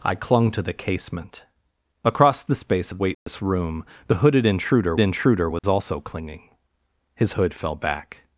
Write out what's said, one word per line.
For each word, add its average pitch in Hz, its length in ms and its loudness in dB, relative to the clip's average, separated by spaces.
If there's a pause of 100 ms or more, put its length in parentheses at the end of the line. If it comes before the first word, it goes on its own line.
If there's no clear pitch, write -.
I - 120 -2
clung 117 360 2
to 101 120 -6
the 87 100 -6
casement. - 680 -8 (600)
Across 139 420 4
the 139 100 0
space - 360 -2
of 95 100 -10
weightless - 400 -4
room 87 440 -2 (240)
the 98 80 2
hooded 135 280 4
intruder 95 540 2
intruder 98 520 2
was 85 180 -4
also 95 320 0
clinging. 78 440 -12 (680)
His - 200 -2
hood 92 200 0
fell 78 220 -6
back. 73 480 -8 (140)